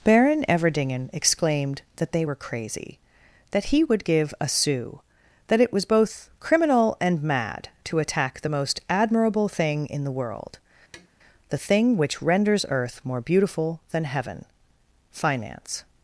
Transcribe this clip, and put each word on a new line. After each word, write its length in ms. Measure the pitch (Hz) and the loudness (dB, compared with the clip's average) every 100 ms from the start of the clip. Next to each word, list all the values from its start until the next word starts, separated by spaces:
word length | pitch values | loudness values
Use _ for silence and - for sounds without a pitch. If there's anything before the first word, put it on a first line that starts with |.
Baron 400 | 214 226 269 311 - | 6 6 6 2 2
Everdingen 600 | 170 165 151 135 127 127 | 2 2 0 -2 -4 -6
exclaimed 720 | 156 - - 165 147 139 139 _ - | -2 -2 0 0 0 -2 -6 _ -8
that 140 | 160 | -4
they 140 | 170 | -2
were 120 | 156 | -2
crazy, 640 | 139 - 117 110 - - - _ _ _ _ _ | -6 -8 -8 -8 -10 -12 -18 _ _ _ _ _
that 140 | 202 | -2
he 180 | - 285 | 2 2
would 220 | 320 214 | 4 0
give 280 | - 160 147 - | 2 2 2 -4
a 60 | 143 | -4
sou, 540 | - - 131 110 - _ _ _ _ - | 0 0 -2 -4 -12 _ _ _ _ 0
that 120 | 226 | 4
it 120 | 247 | 4
was 120 | 202 | 2
both 440 | - 220 214 - - _ | 2 2 2 -2 -20 _
criminal 580 | - 330 320 247 220 - | 2 2 4 4 2 0
and 220 | 180 170 | 0 0
mad 460 | 151 131 107 - - _ | 0 -2 -4 -10 -14 _
to 140 | - 160 | -4 -2
attack 420 | 151 - 131 - | -2 -2 -2 -4
the 80 | 151 | -4
most 340 | 147 139 - - | -2 -2 -6 -2
admirable 580 | 185 220 226 226 208 208 | 0 2 2 2 2 -2
thing 380 | - 156 147 147 | 0 0 0 -4
in 180 | 143 | -4
the 80 | 139 | -4
world, 460 | 131 120 - - - _ _ _ - _ _ _ _ _ | -4 -6 -8 -12 -18 _ _ _ -20 _ _ _ _ _
the 80 | 147 | -8
thing 400 | - 202 240 214 | 0 2 4 2
which 240 | 143 - | 0 0
renders 440 | 143 185 208 208 - | 0 2 2 0 0
earth 320 | 135 123 - | -2 -2 -8
more 180 | 131 127 | -8 -6
beautiful 580 | 117 185 190 - 160 165 _ | 0 2 2 -2 -4 -6 _
than 120 | 165 | -6
heaven 420 | 151 135 113 85 - _ _ _ _ _ _ | -4 -6 -6 -12 -16 _ _ _ _ _ _
Finance. 720 | - 156 131 98 - - - - _ | -4 -2 -2 -6 -14 -12 -14 -14 _